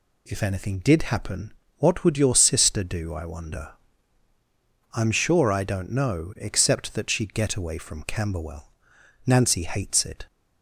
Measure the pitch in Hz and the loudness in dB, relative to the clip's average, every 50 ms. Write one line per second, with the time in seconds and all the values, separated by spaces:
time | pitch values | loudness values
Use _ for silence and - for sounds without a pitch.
0 | _ _ _ _ _ - 104 - 113 98 98 95 - 107 98 92 - 135 151 160 | _ _ _ _ _ -10 -6 -4 -2 -2 -2 -2 -4 -6 -6 -2 4 4 4 4
1 | - - 117 104 - - 98 90 104 110 - _ _ _ _ _ - 123 180 - | 4 -2 -2 -2 -2 -6 -8 -8 -10 -12 -16 _ _ _ _ _ 2 2 2 4
2 | - 180 143 139 143 131 113 - - - - 117 - - - 110 95 87 95 85 | 0 0 4 4 2 4 6 6 4 4 4 4 2 2 2 0 -4 -4 -4 -6
3 | 82 82 80 78 85 82 85 85 82 78 78 - 76 - - _ _ _ _ _ | -6 -6 -8 -8 -8 -8 -10 -10 -10 -10 -10 -10 -10 -12 -16 _ _ _ _ _
4 | _ _ _ _ _ _ _ _ _ _ _ _ _ _ _ _ _ _ - 117 | _ _ _ _ _ _ _ _ _ _ _ _ _ _ _ _ _ _ -2 0
5 | 113 110 104 - - - 165 180 139 107 98 98 98 95 101 95 90 90 113 135 | 0 2 2 2 2 4 4 4 4 4 2 0 0 -2 -4 -4 -4 -4 -2 -2
6 | 139 127 95 82 82 90 104 - 110 107 - - - - 131 110 - - - 113 | -2 -2 -2 -4 -6 -10 -10 -10 -10 -2 2 2 4 4 2 0 0 -8 -6 -6
7 | 104 - - - 113 95 _ - 107 - - 107 87 82 80 82 - - - 78 | -4 -4 -4 -4 -4 -4 _ -2 -2 -2 -2 -4 -4 -6 -6 -8 -8 -10 -12 -8
8 | - - - - 104 104 92 87 80 76 73 73 - _ _ _ _ _ _ _ | -6 -4 -4 -2 -2 -2 -4 -6 -6 -8 -12 -14 -18 _ _ _ _ _ _ _
9 | _ _ _ _ - 127 127 127 120 - - 95 85 - - 104 95 - - - | _ _ _ _ 2 4 4 6 6 4 2 -2 -2 -4 -4 -6 -4 0 -2 -2
10 | - - - _ - _ _ _ _ _ _ _ | -2 -2 -8 _ -16 _ _ _ _ _ _ _